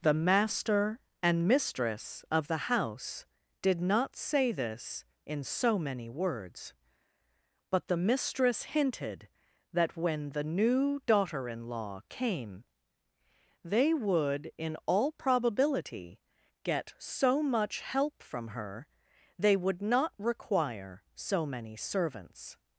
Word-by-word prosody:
The 150 - +6
master 205 +5 +3 0.2
and 170 -1 +4
mistress 125 - +1
of 160 -2 +2
the 160 +8 -2
house - - -1 0.3
did 190 -2 +3
not 205 +9 +2
say 270 -4 +2
this 120 - -5 0.2
in 150 -1 -4
so 230 - +2
many 130 -8 -5
words, 120 - -5 1.0
but 185 -1 +1
the 180 - +1
mistress 245 +4 +2
hinted 285 -5 -2 0.4
that 170 -2 +1
when 155 -4 -2
the 150 +1 -2
new 250 - +2
daughter 185 - +3
in 115 0 -7
law 110 -5 -6
came, 125 - -4 1.0
they 245 - +3
would 160 - +1
in 160 -1 -4
all 235 +11 +3
probability 250 - 0 0.4
get - - -2
so 275 - +2
much 225 -7 0
help 280 +3 -1
from 115 -2 -7
her 110 +3 -8 0.5
they 205 +2 +6
would 190 0 -1
not 245 +9 +2
require 150 - -2
so 175 -6 -1
many 115 -5 -7
servants. 130 - -4
180 Hz, 120 wpm, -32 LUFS, -, 1.0 s, The